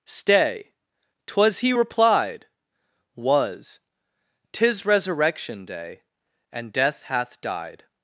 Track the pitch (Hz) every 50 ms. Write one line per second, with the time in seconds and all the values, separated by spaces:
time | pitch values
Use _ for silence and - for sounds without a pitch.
0 | _ - - - - - 202 190 156 117 95 90 - _ _ _ _ _ _ _
1 | _ _ _ _ _ - - 196 208 220 202 - 247 254 254 240 240 233 - -
2 | 226 226 214 151 110 98 85 - - _ _ _ _ _ _ _ _ _ _ _
3 | _ _ _ 120 117 127 143 143 127 104 90 - - - - _ _ _ _ _
4 | _ _ _ _ _ _ _ _ _ _ - - 226 240 226 185 175 202 208 202
5 | 165 180 175 147 151 160 165 - - - 117 101 95 90 92 85 85 85 92 _
6 | _ _ _ _ _ _ _ _ _ _ - 120 117 110 101 131 131 143 147 -
7 | - - 135 123 123 - - _ - 110 92 85 82 82 82 - _ _ _ _